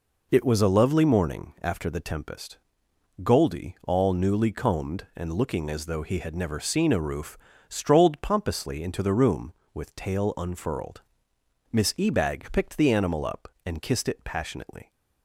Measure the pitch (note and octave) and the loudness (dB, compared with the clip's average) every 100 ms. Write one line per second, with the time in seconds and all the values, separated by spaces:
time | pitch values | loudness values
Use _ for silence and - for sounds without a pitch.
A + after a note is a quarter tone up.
0 | _ _ _ C3 B2+ A2 G#2 G2 B2+ D#3 | _ _ _ 2 4 4 6 6 6 6
1 | D#3 A2 D#2+ A1+ A#1 - - F2 E2+ D#2+ | 6 6 2 -2 -12 -6 -6 -4 -6 -6
2 | - D#2+ - - - - _ _ _ _ | -6 -8 -8 -14 -14 -20 _ _ _ _
3 | _ - F#2+ B2 D#3+ E2 - - - F2+ | _ -6 4 4 4 -2 -10 -12 -2 2
4 | F#2+ F2+ F#2+ G#2 A2+ - B2 E2 C#2 F#2 | 2 2 2 2 0 0 0 0 -4 -8
5 | - - E2 E2+ C3 F#2 D2+ D2+ D#2+ D#2+ | -10 -10 -6 -4 -2 -2 -4 -6 -6 -6
6 | D2 F2+ D#2+ E2 E2+ D2 - D#3 E3 G2+ | -4 -6 -6 -6 -6 -6 -4 0 2 2
7 | D2+ C#2 - - _ _ _ - - D3+ | 0 -6 -10 -16 _ _ _ -8 4 6
8 | F3 D3 - G#3 G#2 - - C#2+ F2 E2+ | 6 2 -2 -2 -2 -6 -6 -6 -6 -2
9 | G2 G2 C3 C#2 B1+ _ _ - D2 - | 0 4 4 2 -6 _ _ -12 -10 -10
10 | - F#2+ G#2 - F2+ F2 F2+ C#2 - - | -6 -2 -2 -4 -6 -6 -6 -6 -8 -16
11 | _ _ _ _ _ _ _ A2+ G2+ - | _ _ _ _ _ _ _ 0 0 0
12 | G#3 A#2 C#2+ C#2+ - - - - D3+ G#2+ | 0 0 0 -4 -4 -4 -2 2 4 4
13 | F#2 D#2+ C#2 - - _ F2+ D#2+ - - | 2 -2 -4 -8 -16 _ -10 -8 -4 -2
14 | - - - E2 D#2+ C2+ - - - _ | -2 -6 -8 -8 -8 -12 -14 -16 -20 _
15 | _ _ | _ _